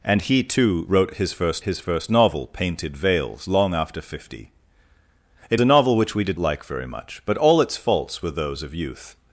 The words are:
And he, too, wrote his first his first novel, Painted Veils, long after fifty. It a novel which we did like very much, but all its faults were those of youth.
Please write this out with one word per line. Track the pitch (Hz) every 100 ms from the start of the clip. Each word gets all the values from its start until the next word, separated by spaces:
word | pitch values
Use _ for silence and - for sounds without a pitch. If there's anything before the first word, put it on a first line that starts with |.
And | 107 101
he, | - 131
too, | 123 - 117 85 -
wrote | 95 95
his | - 95
first | - 85 -
his | 104 90
first | - 82 -
novel, | 117 107 73 62
Painted | - 92 80 78 71
Veils, | 95 87 62 52 -
long | 95 98
after | 85 78 -
fifty. | - - - 58 55 _ _ _ _ _ _ _ _ _ -
It | 113
a |
novel | 123 147 127 113
which | 110
we | 107
did | 98 82
like | 80 73
very | - 67 64
much, | 57 - -
but | - 104
all | 151 165
its | 135 -
faults | - 92 64 -
were | 85
those | 73 73 69
of | 73
youth. | 80 73 - - - _